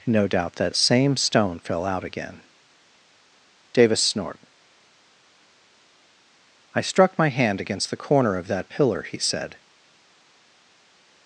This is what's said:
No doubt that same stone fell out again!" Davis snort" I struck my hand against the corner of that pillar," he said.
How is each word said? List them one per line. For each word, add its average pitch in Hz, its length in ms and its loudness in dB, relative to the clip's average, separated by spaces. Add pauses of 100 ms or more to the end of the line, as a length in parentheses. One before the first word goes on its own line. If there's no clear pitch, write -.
No 107 220 2
doubt 90 280 -2
that 87 200 -4
same 135 400 4
stone 98 440 0
fell 87 260 -4
out 92 180 -4
again!" 87 380 -12 (1300)
Davis 110 300 4
snort" - 360 -4 (2250)
I 120 80 0
struck - 360 2
my 160 120 2
hand 117 320 0
against 101 280 -6
the - 80 -6
corner 123 400 2
of 87 100 -8
that 95 220 -4
pillar," 104 340 0
he - 140 -12
said. 78 400 -6 (1700)